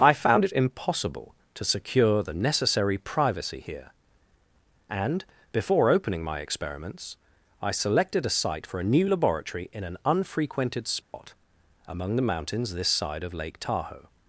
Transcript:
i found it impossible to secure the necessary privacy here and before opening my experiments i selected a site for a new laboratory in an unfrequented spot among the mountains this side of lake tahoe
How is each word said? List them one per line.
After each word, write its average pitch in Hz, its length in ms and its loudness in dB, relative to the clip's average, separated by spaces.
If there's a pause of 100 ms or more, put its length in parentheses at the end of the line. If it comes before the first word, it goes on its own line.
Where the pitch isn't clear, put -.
i 147 100 10
found 226 300 4
it 196 100 0
impossible 127 800 -2 (180)
to - 100 -10
secure 104 600 4
the 78 100 -6
necessary 101 640 2
privacy 98 640 -2
here 69 300 -12 (960)
and 110 340 -2 (300)
before 123 380 4
opening 95 320 0
my 78 160 -4
experiments 73 800 -8 (440)
i 101 80 -2
selected 135 560 0
a 113 40 -2
site 98 360 -2
for - 140 -6
a 90 100 0
new 165 180 4
laboratory 117 680 -2
in 104 100 -6
an 87 220 -8
unfrequented 143 800 0
spot - 460 -10 (520)
among 90 300 -4
the 123 140 2
mountains 87 460 -4
this 90 140 -2
side 78 360 -2
of 87 80 -8
lake 80 260 -6
tahoe - 500 -4 (180)